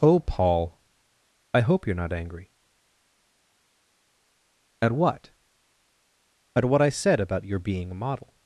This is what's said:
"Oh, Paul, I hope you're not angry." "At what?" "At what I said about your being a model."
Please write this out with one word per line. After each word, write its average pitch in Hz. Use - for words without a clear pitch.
"Oh, 165
Paul, 85
I 123
hope 156
you're 87
not 85
angry." 85
"At 117
what?" 151
"At 123
what 139
I 147
said 151
about 95
your 98
being 90
a -
model." 123